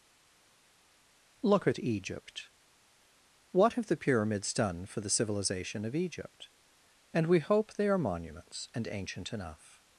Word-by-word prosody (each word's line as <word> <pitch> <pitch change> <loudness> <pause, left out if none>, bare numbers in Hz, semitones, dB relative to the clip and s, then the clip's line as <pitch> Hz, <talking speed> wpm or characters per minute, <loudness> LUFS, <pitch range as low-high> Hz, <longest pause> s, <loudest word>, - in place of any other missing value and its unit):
Look 205 - +5
at - - +1
Egypt; 105 -6 -5 1.0
what 210 +5 +6
have 235 -2 -3
the 175 - +1
Pyramids 110 -7 +1
done 95 -7 -1
for 115 +3 -7
the 100 - -7
civilization 100 -1 0
of 110 - -5
Egypt? 170 +1 -5 0.6
and 165 -1 +3
we 175 -1 +6
hope 210 +6 +2
they 205 -2 +1
are 195 -1 +4
monuments, 85 - -5
and 115 - -4
ancient 100 -3 -7
enough. - - -11
120 Hz, 130 wpm, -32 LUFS, -, 1.0 s, what